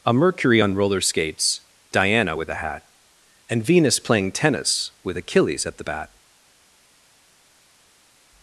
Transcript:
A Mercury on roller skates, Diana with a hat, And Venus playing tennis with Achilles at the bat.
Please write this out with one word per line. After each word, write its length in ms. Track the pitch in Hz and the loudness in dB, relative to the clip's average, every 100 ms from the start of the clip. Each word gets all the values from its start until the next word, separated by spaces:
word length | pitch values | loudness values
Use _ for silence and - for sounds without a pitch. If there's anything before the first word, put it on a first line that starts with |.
A 100 | - | 2
Mercury 460 | 120 180 180 139 113 | 2 2 2 2 4
on 180 | 104 | 4
roller 260 | 98 101 98 | 2 0 0
skates, 640 | - - 78 - - - _ _ _ | -2 -2 -4 -4 -4 -4 _ _ _
Diana 460 | 107 95 113 92 | 0 2 2 0
with 140 | 80 80 | -4 -6
a 60 | |
hat, 280 | 80 80 73 _ _ _ _ _ _ - | -8 -8 -10 _ _ _ _ _ _ -4
And 160 | 117 | -4
Venus 340 | 107 175 143 - | 2 4 4 0
playing 340 | - 110 95 | 2 2 2
tennis 580 | - 147 98 - - - _ | 0 0 0 -4 -4 -6 _
with 140 | 98 87 | -8 -8
Achilles 480 | - 190 120 73 | 0 0 2 -2
at 140 | 85 - | -8 -8
the 40 | |
bat. 300 | - 78 80 _ _ _ _ _ _ _ _ _ _ _ _ _ _ _ _ _ _ _ _ _ _ _ | -10 -8 -10 _ _ _ _ _ _ _ _ _ _ _ _ _ _ _ _ _ _ _ _ _ _ _